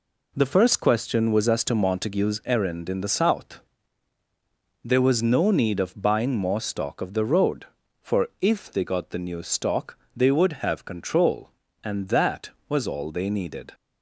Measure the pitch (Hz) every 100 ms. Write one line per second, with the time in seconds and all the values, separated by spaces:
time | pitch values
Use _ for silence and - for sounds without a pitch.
0 | _ _ _ - 135 185 240 - 147 117
1 | - 113 113 107 107 113 - 113 95 90
2 | 107 98 104 104 - 120 95 85 85 95
3 | 101 - 165 76 - - _ _ _ _
4 | _ _ _ _ _ _ _ _ 120 127
5 | 127 117 113 127 196 185 110 98 92 107
6 | 101 107 123 117 92 104 - - 71 -
7 | 92 104 110 170 147 69 - _ _ _
8 | - 107 92 _ 202 220 - 98 92 92
9 | - 92 90 87 85 - 104 101 - -
10 | _ - 131 143 180 147 95 80 - 87
11 | - 160 165 62 - _ _ _ 110 101
12 | 95 123 175 - - _ _ 147 107 73
13 | 76 82 98 104 87 69 64 - _ _